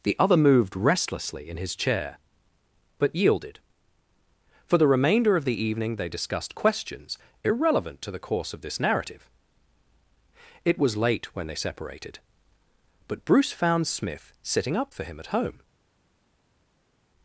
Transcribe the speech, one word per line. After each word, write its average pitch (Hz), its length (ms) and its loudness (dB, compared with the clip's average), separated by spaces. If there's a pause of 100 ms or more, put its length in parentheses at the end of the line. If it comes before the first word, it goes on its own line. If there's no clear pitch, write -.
The 101 140 0
other 185 200 4
moved 135 380 6
restlessly 92 720 -2
in 85 80 -8
his 95 180 -6
chair, 82 440 -4 (800)
but 143 180 0
yielded. 123 440 0 (1040)
For 175 120 2
the 160 100 6
remainder 180 480 4
of 151 100 -2
the 117 180 -2
evening 110 340 -2
they 90 120 -4
discussed - 460 -6
questions - 640 -2 (260)
irrelevant 185 580 0
to 104 100 -8
the 92 80 -8
course - 340 -6
of 80 80 -14
this 76 180 -8
narrative. - 500 -4 (1400)
It 170 140 2
was 120 180 2
late 113 380 0
when 85 120 -6
they 78 80 -8
separated, - 640 -8 (880)
but - 180 -8
Bruce 262 260 4
found 170 340 2
Smith - 560 -6
sitting 120 340 -2
up 269 160 -4
for - 120 -10
him 80 160 -10
at - 80 -16
home. 208 340 -4 (1600)